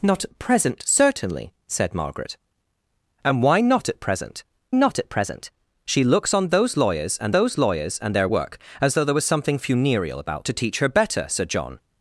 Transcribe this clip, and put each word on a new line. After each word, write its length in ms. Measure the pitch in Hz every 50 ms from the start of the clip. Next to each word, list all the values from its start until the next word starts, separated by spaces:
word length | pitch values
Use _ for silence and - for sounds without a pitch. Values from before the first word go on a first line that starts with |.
"Not 240 | - 202 190 - -
at 140 | - _ _
present, 440 | - - 247 233 - 131 - _ -
certainly," 640 | - - - 277 277 269 - - 92 82 65 55 - _ _ _
said 260 | _ - - 104 87 -
Margaret. 420 | 87 78 71 - - - - - _ _ _ _ _ _ _ _ _ _ _ _ _ _ _ _ _ -
"And 200 | 143 135 123 117
why 180 | 139 165 202
not 260 | 240 240 262 233 -
at 120 | - - _
present 440 | - - 95 87 67 - - - - _ _ _ _ _
not 240 | - 254 277 254 -
at 120 | - - _
present? 420 | - - 101 - 58 - - - _ _ _ _ _ _ _
She 180 | - - 139 131
looks 300 | 123 147 208 - - -
on 160 | 196 190 170
those 280 | 175 185 233 247 -
lawyers 420 | 151 131 104 87 76 76 92 - -
and 160 | 110 107
those 280 | 104 180 226 247 - 143
lawyers 420 | 135 104 90 78 76 90 - -
and 160 | - 107 98
their 140 | 101 95
work 320 | 92 110 87 69 - - - - - - -
as 140 | 139 143 -
though 100 | 160 147
there 120 | 143 143
was 80 | 151 -
something 340 | - 165 151 143 - 143 135
funereal 640 | - - 131 123 131 143 123 104 90 73 64 69
about 280 | 73 - 76 - -
to 80 | -
teach 260 | 123 - 123 113 - -
her 100 | 143 135
better, 380 | - 208 220 - - - 80 73
Sir 160 | - - 92
John." 360 | 82 - 95 67 62 65 - _ _ _ _